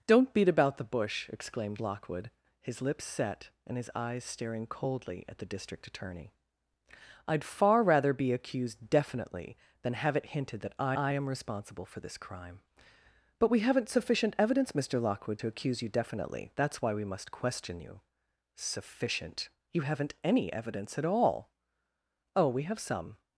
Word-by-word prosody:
"Don't 250 +3 +9
beat 205 -4 +7
about 140 -5 +5
the - - -5
bush!" 110 -2 -2
exclaimed 105 0 -6
Lockwood, 100 -4 -6 0.3
his - - -8
lips - - -2
set, - - -4 0.2
and 125 - -6
his 120 - -6
eyes 120 +1 -4
staring 115 -2 -6
coldly 125 -8 -5
at - - -15
the - - -9
District - - -9
Attorney. 90 -6 -11 0.9
"I'd 155 -2 +1
far 215 +4 +6
rather 145 -6 +6
be 130 -2 +1
accused 125 -3 -5
definitely 120 - 0 0.3
than 125 - -1
have 150 +3 +1
it 150 - -2
hinted 130 -7 -5
that - - -8
I 135 0 +1
I 140 0 +2
am 140 -1 -1
responsible 115 -6 -7
for - - -12
this - - -10
crime." 90 +1 -14 0.8
"But 230 -1 +6
we 240 -1 +6
haven't 260 0 +4
sufficient 230 -4 +3
evidence, 260 +6 +4
Mister 135 -2 0
Lockwood, 105 -1 -2
to 115 - -3
accuse 125 +2 -2
you 115 - -3
definitely, - - -4
that's 145 +1 0
why 115 -4 +1
we 105 0 -3
must 95 0 -8
question 120 -8 -4
you." 75 - -16 0.5
"Sufficient! - - -3 0.2
You 170 0 +1
haven't 150 0 -2
any 255 -3 +3
evidence 110 -2 -6
at 145 - -2
all!" 210 +8 +3 0.9
"Oh, 185 -6 +7
we 130 +1 0
have 220 +6 -4
some." - - -5
130 Hz, 165 wpm, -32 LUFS, 110-160 Hz, 0.9 s, Don't